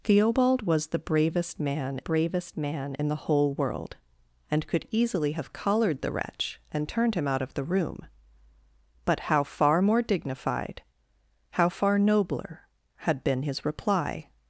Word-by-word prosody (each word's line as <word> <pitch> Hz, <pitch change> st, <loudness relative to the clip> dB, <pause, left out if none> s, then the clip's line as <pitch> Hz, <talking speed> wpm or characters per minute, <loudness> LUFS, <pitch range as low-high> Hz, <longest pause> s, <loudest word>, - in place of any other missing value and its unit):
Theobald 230 Hz, +4 st, +4 dB
was 160 Hz, -4 st, +1 dB
the 165 Hz, +1 st, -2 dB
bravest 160 Hz, +2 st, 0 dB
man 140 Hz, -2 st, -2 dB
bravest 165 Hz, +4 st, -1 dB
man 145 Hz, -2 st, -4 dB
in 150 Hz, 0 st, 0 dB
the 150 Hz, 0 st, -3 dB
whole 145 Hz, -2 st, +3 dB
world, -, -, -4 dB, 0.5 s
and 155 Hz, 0 st, +1 dB
could 165 Hz, -, -2 dB
easily 210 Hz, -10 st, +1 dB
have 155 Hz, -4 st, -7 dB
collared 200 Hz, -8 st, +1 dB
the -, -, -2 dB
wretch -, -, -4 dB
and 150 Hz, 0 st, -2 dB
turned 230 Hz, -1 st, +1 dB
him 150 Hz, -5 st, -1 dB
out 135 Hz, -1 st, 0 dB
of 130 Hz, -, -7 dB
the 140 Hz, -, -3 dB
room, 180 Hz, 0 st, -1 dB, 1.1 s
but -, -, +2 dB
how 145 Hz, -2 st, +2 dB
far 150 Hz, +5 st, +3 dB
more 220 Hz, +4 st, +5 dB
dignified, 135 Hz, -, -3 dB, 0.7 s
how 170 Hz, -1 st, +4 dB
far 200 Hz, +3 st, +2 dB
nobler 200 Hz, -4 st, +1 dB, 0.4 s
had 155 Hz, -6 st, -1 dB
been 130 Hz, 0 st, +1 dB
his 140 Hz, 0 st, -4 dB
reply! 170 Hz, +3 st, -1 dB
160 Hz, 155 wpm, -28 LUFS, 145-200 Hz, 1.1 s, more